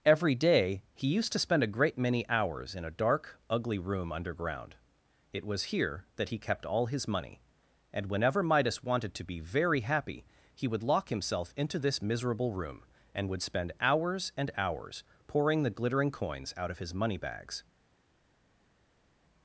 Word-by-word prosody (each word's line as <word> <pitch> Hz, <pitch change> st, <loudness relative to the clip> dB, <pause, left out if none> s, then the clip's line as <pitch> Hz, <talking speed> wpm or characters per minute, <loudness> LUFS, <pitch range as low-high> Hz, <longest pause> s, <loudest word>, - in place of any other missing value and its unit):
Every 155 Hz, 0 st, +7 dB
day 100 Hz, -, +5 dB
he 135 Hz, -, -2 dB
used 220 Hz, +10 st, +2 dB
to -, -, +2 dB
spend 170 Hz, -7 st, +4 dB
a 115 Hz, -, +3 dB
great 140 Hz, +7 st, +3 dB
many 125 Hz, -2 st, +2 dB
hours 105 Hz, -4 st, 0 dB
in 90 Hz, -3 st, -7 dB
a -, -, -5 dB
dark, 80 Hz, -, +1 dB
ugly 115 Hz, -2 st, 0 dB
room 90 Hz, -3 st, -3 dB
underground: 85 Hz, -2 st, -6 dB, 0.6 s
it -, -, -4 dB
was 100 Hz, -3 st, -2 dB
here -, -, -1 dB
that -, -, -2 dB
he -, -, -3 dB
kept -, -, -3 dB
all 120 Hz, +2 st, +1 dB
his 135 Hz, +2 st, -2 dB
money, 95 Hz, -5 st, -4 dB, 0.5 s
and 100 Hz, -, -3 dB
whenever 120 Hz, -, +3 dB
Midas 150 Hz, -, +4 dB
wanted 125 Hz, -7 st, -1 dB
to -, -, -8 dB
be 85 Hz, -2 st, -6 dB
very 135 Hz, -, +2 dB
happy 150 Hz, +5 st, -1 dB, 0.3 s
he 135 Hz, -, -2 dB
would 110 Hz, -2 st, -2 dB
lock 115 Hz, -, +2 dB
himself 85 Hz, 0 st, -2 dB
into 150 Hz, +5 st, -2 dB
this 140 Hz, -3 st, +1 dB
miserable 120 Hz, +2 st, -1 dB
room 85 Hz, -7 st, -7 dB, 0.3 s
and 100 Hz, 0 st, -2 dB
would 95 Hz, -1 st, -4 dB
spend 90 Hz, -1 st, -2 dB
hours 175 Hz, +6 st, +2 dB
and 140 Hz, 0 st, -1 dB
hours -, -, -3 dB, 0.2 s
pouring 150 Hz, +1 st, +3 dB
the 115 Hz, -7 st, -1 dB
glittering 135 Hz, +5 st, +2 dB
coins 70 Hz, -, -6 dB
out 90 Hz, 0 st, -4 dB
of 90 Hz, -, -7 dB
his 90 Hz, -2 st, -7 dB
money 100 Hz, -1 st, 0 dB
bags. -, -, -7 dB
115 Hz, 175 wpm, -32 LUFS, 95-140 Hz, 0.6 s, Every